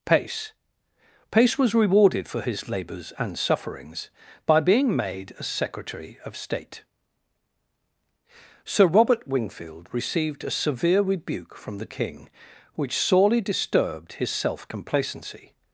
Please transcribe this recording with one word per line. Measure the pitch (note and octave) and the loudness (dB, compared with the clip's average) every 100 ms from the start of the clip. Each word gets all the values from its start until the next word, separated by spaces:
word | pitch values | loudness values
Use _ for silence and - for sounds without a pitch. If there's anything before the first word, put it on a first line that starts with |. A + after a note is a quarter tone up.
Pace | - D#3+ - - - _ _ _ _ _ _ _ _ | 2 0 2 -10 -12 _ _ _ _ _ _ _ _
pace | A3 B3 - | 4 4 4
was | B3+ | 2
rewarded | A3+ G#3 G3 G3 B2+ A2+ | 4 4 6 6 4 -4
for | A#2 | -4
his | B2 G#2 - | -4 -4 -4
labours | G2+ F2 F2+ E2+ - | -6 -6 -10 -12 -6
and | A2+ E2+ | -6 -4
sufferings | - D#3+ - C#2+ D2 D#2+ - _ - - | -2 -2 -2 -10 -12 -14 -16 _ -20 -8
by | - D#3 | 2 4
being | D3+ A3+ C#4 | 6 4 4
made | C#3+ G2+ F#2+ F#2+ - | 0 -2 -6 -12 -10
a | |
secretary | - - - - - E2+ D#2+ A#2 | -8 -4 -4 -4 -8 -10 -12 -12
of | - | -12
state. | - - F2+ - - _ _ _ _ _ _ _ _ _ _ _ _ _ _ _ - - _ | -12 -6 -6 -6 -20 _ _ _ _ _ _ _ _ _ _ _ _ _ _ _ -20 -20 _
Sir | - - F#3 | -6 4 6
Robert | F3+ A#3 A#3 - | 6 4 2 0
Wingfield | C3+ G#2+ - E2 D#2+ F2+ | -2 -2 -8 -14 -14 -6
received | B2 - E3 D#3 C#3+ | -4 -2 -2 -2 -4
a | C#3 | -6
severe | - D3+ B2+ E3+ F#3+ | -2 -2 0 2 2
rebuke | F#3+ G3 - G#2 E2+ | 2 -2 -4 -8 -8
from | - - G2+ | -14 -10 -10
the | |
king, | - - G#2+ D2+ - _ - - _ | -10 -4 -4 -4 -18 _ -20 -20 _
which | - C#3 - | -6 -4 -4
sorely | - F#3 G3+ A#3 | 2 4 6 4
disturbed | G3 - - E3 F#2+ D#2+ E2 | 0 -4 0 0 0 -4 -12
his | - B2 | -6 -6
self | - B2+ - - | -2 -4 -4 -8
complacency. | G#2+ - C#3+ C3+ - - - - _ _ | -10 -2 -2 -2 -8 -14 -16 -20 _ _